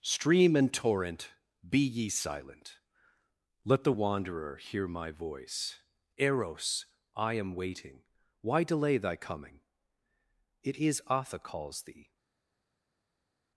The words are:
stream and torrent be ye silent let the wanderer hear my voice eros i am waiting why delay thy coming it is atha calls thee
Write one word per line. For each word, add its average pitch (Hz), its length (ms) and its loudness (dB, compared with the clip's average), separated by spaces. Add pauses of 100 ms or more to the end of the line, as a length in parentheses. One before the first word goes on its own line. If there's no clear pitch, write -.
stream 170 520 6
and 135 180 6
torrent 92 640 0 (320)
be 90 100 2
ye 120 320 2
silent 69 720 -6 (840)
let 131 200 4
the 147 80 4
wanderer 95 640 0
hear 98 320 -4
my 82 240 -6
voice 78 720 -10 (360)
eros 127 680 -2 (320)
i 110 160 0
am 101 200 -2
waiting 87 520 -8 (360)
why 143 220 2
delay 147 340 2
thy 95 200 0
coming - 460 -10 (1000)
it 135 140 -4
is 151 320 0
atha 131 300 -2
calls - 440 -10
thee - 280 -20 (1500)